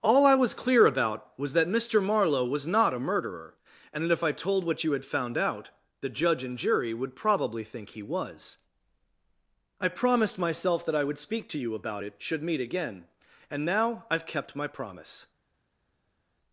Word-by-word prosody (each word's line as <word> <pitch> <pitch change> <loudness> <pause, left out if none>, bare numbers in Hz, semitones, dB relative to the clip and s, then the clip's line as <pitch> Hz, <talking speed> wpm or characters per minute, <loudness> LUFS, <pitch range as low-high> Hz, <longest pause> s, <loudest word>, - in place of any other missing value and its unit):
All 265 +6 +6
I 275 - +9
was 260 -3 +5
clear 250 -2 +6
about 105 0 -1
was 140 +1 -4
that 165 -1 +4
Mister 230 +2 +2
Marlowe 190 -11 +2
was 145 +2 -1
not 215 +3 +4
a 125 - -4
murderer, 125 - -3 0.4
and 150 +1 -3
that 170 - 0
if 170 0 +2
I 160 - +3
told 190 +5 -1
what 165 -1 0
you 155 -2 +1
had 135 -1 -2
found 125 -3 -3
out, - - -1 0.3
the 135 - -3
judge 160 0 +1
and 125 -1 -6
jury 115 -1 +1
would 130 +3 -5
probably 130 - 0
think 110 -1 -12
he 110 - -11
was. 100 - -6 1.2
I 185 - +1
promised 225 +1 +2
myself 170 0 +2
that 160 - 0
I 150 - +2
would 145 +1 -3
speak 220 +9 -4
to 150 - -2
you 115 -4 -4
about 105 -2 -6
it 100 - -9
should 160 -2 -2
meet 160 -4 -2
again; 120 - -5 0.4
and 145 +1 -4
now 225 +5 0
I've 165 0 0
kept 140 -3 -6
my 145 +1 -3
promise." - - -9
160 Hz, 190 wpm, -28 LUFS, 130-195 Hz, 1.2 s, I